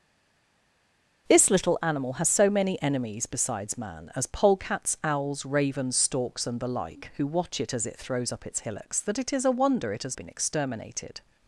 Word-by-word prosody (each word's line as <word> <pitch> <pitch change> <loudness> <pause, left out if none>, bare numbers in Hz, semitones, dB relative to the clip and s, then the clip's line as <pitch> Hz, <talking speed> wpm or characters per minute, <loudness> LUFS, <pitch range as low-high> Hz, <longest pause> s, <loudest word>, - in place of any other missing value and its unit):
This 345 -9 +10
little 180 -2 +3
animal 135 -6 -2
has 165 +2 +3
so 205 -2 +7
many 195 -2 0
enemies 120 -6 -2
besides - - -2
man, 80 +1 -11
as 130 -3 -1
polecats, 200 -1 +2
owls, 140 -2 -2
ravens, 135 -2 -1
storks, 130 +2 +2
and 120 0 -5
the 125 - -4
like, 125 +3 -7
who 145 - -1
watch 175 +4 -3
it - - -4
as 120 -2 0
it 120 - -9
throws 125 -2 -4
up - - -10
its - - -3
hillocks, - - -4
that 205 +5 -4
it 265 +1 -3
is 270 -1 0
a 260 - +5
wonder 260 -2 +1
it - - -7
has 130 -1 -5
been - - -14
exterminated. 135 -8 -4
140 Hz, 185 wpm, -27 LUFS, 125-195 Hz, -, This